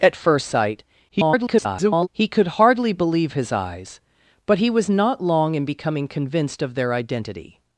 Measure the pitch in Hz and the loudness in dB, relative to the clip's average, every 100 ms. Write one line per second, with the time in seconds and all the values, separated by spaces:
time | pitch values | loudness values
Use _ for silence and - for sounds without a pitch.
0 | 185 - 175 147 - 123 107 107 _ _ | 2 2 2 2 2 0 0 -4 _ _
1 | _ - 160 226 240 226 208 190 208 170 | _ 0 2 2 2 0 0 -2 0 2
2 | 180 - 214 - 180 - 226 247 240 175 | 0 -2 0 0 0 4 4 4 0 0
3 | 170 165 160 143 120 110 92 87 95 - | 0 0 0 -2 -2 -4 -4 -10 -16 -20
4 | _ _ _ _ - 196 233 226 208 202 | _ _ _ _ 0 2 2 2 2 2
5 | 220 262 180 165 156 156 139 143 160 151 | 2 0 0 2 2 0 -4 -4 -4 -4
6 | 139 156 139 160 143 - 139 123 123 120 | -4 -6 -2 -2 -4 -4 -6 -4 -2 -2
7 | 120 120 107 90 73 _ _ | -4 -6 -6 -12 -16 _ _